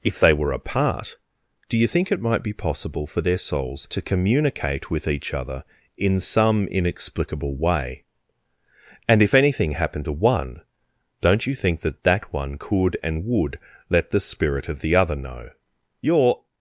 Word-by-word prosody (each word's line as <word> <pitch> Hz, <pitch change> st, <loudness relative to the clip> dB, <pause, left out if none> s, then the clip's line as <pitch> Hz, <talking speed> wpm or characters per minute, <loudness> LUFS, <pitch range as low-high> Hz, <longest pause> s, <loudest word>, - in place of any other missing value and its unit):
If -, -, -1 dB
they 80 Hz, -, +8 dB
were 75 Hz, -1 st, -1 dB
apart, -, -, -2 dB, 0.5 s
do -, -, 0 dB
you 115 Hz, +1 st, +4 dB
think 175 Hz, +6 st, 0 dB
it -, -, 0 dB
might 115 Hz, -1 st, 0 dB
be 105 Hz, -, -4 dB
possible 75 Hz, -7 st, -3 dB
for -, -, -3 dB
their 90 Hz, 0 st, +1 dB
souls 70 Hz, -5 st, -3 dB
to -, -, -4 dB
communicate 95 Hz, -, 0 dB
with 80 Hz, -1 st, -3 dB
each 70 Hz, -2 st, -3 dB
other 65 Hz, 0 st, -6 dB, 0.3 s
in 95 Hz, -1 st, +1 dB
some 110 Hz, +1 st, +3 dB
inexplicable 85 Hz, -5 st, -2 dB
way? 75 Hz, -5 st, -2 dB, 1.0 s
And 115 Hz, -2 st, +6 dB
if 105 Hz, -, +4 dB
anything 135 Hz, -, +5 dB
happened 75 Hz, 0 st, -3 dB
to 75 Hz, -, -3 dB
one, 65 Hz, -3 st, 0 dB, 0.6 s
don't 100 Hz, +8 st, +4 dB
you 135 Hz, -, -1 dB
think 90 Hz, -, -1 dB
that -, -, -5 dB
that -, -, +2 dB
one 70 Hz, 0 st, -5 dB
could 95 Hz, +1 st, 0 dB
and 80 Hz, +2 st, -3 dB
would 110 Hz, -, -1 dB, 0.3 s
let -, -, +2 dB
the -, -, +3 dB
spirit 70 Hz, +1 st, 0 dB
of 75 Hz, -5 st, -6 dB
the 80 Hz, +5 st, +1 dB
other 90 Hz, -5 st, +4 dB
know?" 65 Hz, -3 st, -11 dB, 0.5 s
"You're -, -, +3 dB
85 Hz, 165 wpm, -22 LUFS, 70-105 Hz, 1.0 s, they